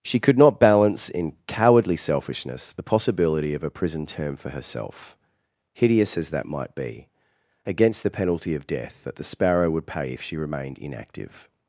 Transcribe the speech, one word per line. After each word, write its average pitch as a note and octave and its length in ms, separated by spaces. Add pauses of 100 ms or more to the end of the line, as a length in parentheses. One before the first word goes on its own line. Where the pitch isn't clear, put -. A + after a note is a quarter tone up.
She - 160
could B2+ 180
not C3+ 220
balance G#2 500
in D#2+ 240 (140)
cowardly A2 480
selfishness C2+ 760
the - 120
possibility E2 680
of D2 100
a D2+ 60
prison D#2 380
term D2 320
for - 120
herself, A#1+ 680 (560)
hideous A2+ 420
as E2 140
that D#2 160
might C#2+ 280
be, A#1 360 (560)
against G#2+ 360
the G2+ 80
penalty F2 440
of C#2+ 120
death B1 380
that C2 120
the D2 80
Sparrow F2 460
would D#2+ 160
pay C2+ 280
if - 80
she - 160
remained C#2+ 400
inactive. - 720 (180)